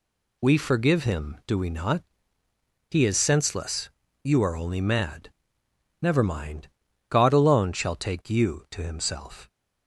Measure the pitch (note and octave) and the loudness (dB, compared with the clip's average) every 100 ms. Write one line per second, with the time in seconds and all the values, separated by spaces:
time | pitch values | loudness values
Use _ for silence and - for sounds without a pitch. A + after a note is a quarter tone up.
0 | _ _ _ _ B2+ D3 - B2 B2+ E3+ | _ _ _ _ 2 2 2 0 2 2
1 | B2 E2+ D2 D2+ - G2+ F2+ E2 F#2 E3 | 0 -2 -6 -12 -4 -2 -2 -4 -2 -2
2 | _ _ _ _ _ _ _ _ _ E3 | _ _ _ _ _ _ _ _ _ 0
3 | A2+ F#2+ - D3 - G2 - - - _ | 2 2 2 2 0 -6 -8 -10 -10 _
4 | _ _ C3+ C#3+ F#2+ E2 E2+ F#2 G2 A#2 | _ _ 0 2 2 -2 -4 -2 0 -2
5 | E2+ D2+ - _ _ _ _ _ _ _ | -2 -8 -20 _ _ _ _ _ _ _
6 | E3+ D3 G#2 D#2+ D2 D2+ - _ _ _ | 0 2 0 -2 -8 -12 -16 _ _ _
7 | _ A#2 B2+ C#3+ D3 C3+ F#2 E2+ G2 E2 | _ 4 6 6 6 4 2 -4 -6 -6
8 | - F2+ - A2 A2 - _ - E2+ D#2+ | -6 -8 -2 0 0 -2 _ -10 -8 -6
9 | - - - - - _ _ _ | -6 -8 -12 -20 -20 _ _ _